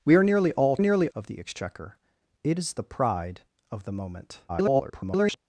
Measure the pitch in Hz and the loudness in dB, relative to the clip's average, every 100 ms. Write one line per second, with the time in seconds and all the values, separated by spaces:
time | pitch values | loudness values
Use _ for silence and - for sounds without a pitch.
0 | - 175 196 202 180 - 135 135 202 202 | 6 6 6 4 2 2 2 2 2 2
1 | 165 110 104 110 85 - 90 - 80 - | 0 -2 -10 -12 -12 -10 -10 -10 -18 -18
2 | _ _ _ _ 147 165 165 - - - | _ _ _ _ -4 -2 -4 -8 -12 -2
3 | 123 90 87 90 _ _ _ 107 95 98 | 0 0 -6 -12 _ _ _ -12 -8 -10
4 | 95 87 - - - 87 196 135 - - | -10 -12 -16 -20 -6 -2 2 2 0 -10
5 | 190 190 202 - | -4 0 0 -2